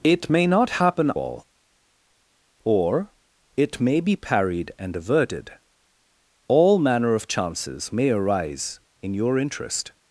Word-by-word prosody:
"It 160 +1 +3
may 170 +3 +4
not 225 +7 +4
happen 175 -5 +2
all, 65 -1 -7 1.2
or 110 - +1 0.5
it 140 -1 0
may 135 +7 +3
be 200 +3 +1
parried 90 - -1
and 95 -1 -9
averted. 85 -2 -1 0.9
All 190 +5 +6
manner 120 -5 +2
of 110 0 -3
chances 80 -8 -4
may 130 +6 +1
arise 95 -9 -2 0.2
in 100 +1 -6
your 120 +6 0
interest. 140 +2 -4
120 Hz, 125 wpm, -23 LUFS, -, 1.2 s, All